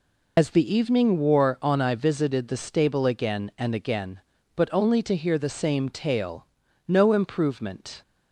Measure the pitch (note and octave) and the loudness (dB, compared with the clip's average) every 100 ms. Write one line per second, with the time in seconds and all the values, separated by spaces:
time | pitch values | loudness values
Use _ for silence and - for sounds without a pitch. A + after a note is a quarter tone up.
0 | _ _ _ - D3+ E3+ D3 G#3+ A#3 B3 | _ _ _ 0 2 2 2 0 2 2
1 | A#3+ F3+ D3 D3 C3+ B2+ D3 C#3 B2+ A#2 | 2 2 4 4 4 0 -2 0 0 0
2 | D3+ C#3+ D3+ C3 A#2+ B2+ - E3+ D3+ C#3 | -2 0 -2 -2 -4 -8 -4 0 0 2
3 | C3 A#2+ A2+ G#2 G2+ - A#2+ A2+ A2 G#2+ | 0 0 -4 -4 -6 -6 -4 -4 -4 -4
4 | F#2+ F#2 _ _ _ - E3 F3+ G#3+ A#3 | -6 -14 _ _ _ -4 -2 0 2 0
5 | A3 F3+ E3+ D#3+ C#3 - D#3+ C#3+ C3+ - | 0 -4 0 -2 -2 -4 -2 0 -2 -6
6 | D#3+ A#2+ F2+ E2+ _ _ _ _ - F#3 | -4 -2 -4 -10 _ _ _ _ 0 4
7 | G#3+ G#3 F#3 - D3+ B2+ G#2 F2+ - - | 4 4 0 -2 -2 -2 -10 -10 -16 -20
8 | _ _ _ | _ _ _